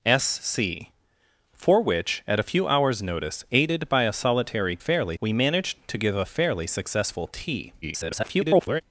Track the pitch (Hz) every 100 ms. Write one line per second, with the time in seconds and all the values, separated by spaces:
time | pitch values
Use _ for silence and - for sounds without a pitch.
0 | 113 131 - - - - 101 80 - _
1 | _ _ _ _ _ - - 202 185 85
2 | - - - 104 - 170 156 143 139 110
3 | 95 85 76 - - 127 156 165 151 131
4 | 117 - 127 120 117 110 92 87 - 170
5 | 95 82 110 110 135 175 185 - - 104
6 | 107 98 92 - 170 92 82 - - 107
7 | 101 - 82 - - 117 - - 78 -
8 | 123 - - 180 160 175 - 98 _